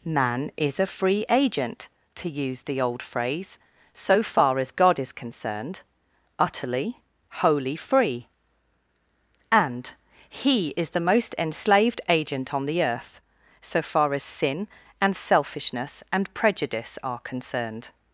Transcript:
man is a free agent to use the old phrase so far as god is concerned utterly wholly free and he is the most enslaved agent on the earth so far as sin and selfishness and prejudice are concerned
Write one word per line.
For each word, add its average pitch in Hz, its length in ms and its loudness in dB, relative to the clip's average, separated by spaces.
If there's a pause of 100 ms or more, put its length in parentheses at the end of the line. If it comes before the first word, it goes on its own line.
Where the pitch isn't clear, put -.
man 135 540 -2
is 143 220 -2
a 190 80 2
free 196 420 0
agent 233 580 0 (280)
to - 140 -6
use 135 340 -4
the 135 180 -4
old 123 220 -2
phrase 135 560 -6 (340)
so 202 300 4
far 135 340 4
as 131 140 -2
god 180 260 4
is 131 140 -6
concerned 117 720 -8 (560)
utterly 143 640 -2 (280)
wholly 147 460 2
free 160 520 0 (1200)
and 131 400 2 (360)
he 233 480 0
is 170 140 -2
the 175 100 -2
most 196 380 2
enslaved 202 680 2
agent 147 460 0
on 139 120 -2
the 165 160 0
earth 123 380 -4 (400)
so - 220 -2
far 147 320 2
as 139 100 -2
sin 156 440 -2 (340)
and 196 140 2
selfishness - 840 0 (100)
and 190 220 0
prejudice 139 680 -2
are 123 140 -4
concerned 120 720 -6 (240)